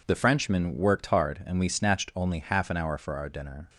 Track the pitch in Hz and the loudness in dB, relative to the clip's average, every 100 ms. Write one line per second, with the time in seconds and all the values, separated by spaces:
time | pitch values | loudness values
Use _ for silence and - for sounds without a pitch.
0 | - 90 120 147 - 92 87 62 101 98 | 0 2 4 2 2 2 0 2 2 2
1 | - 98 73 73 - 92 92 - 104 95 | 2 2 2 -4 -4 0 0 2 2 2
2 | - 92 90 85 - 98 92 85 80 73 | -2 -2 -2 -2 -2 -2 0 -2 -2 -4
3 | - 69 73 73 71 69 82 | -6 -8 -8 -8 -10 -12 -14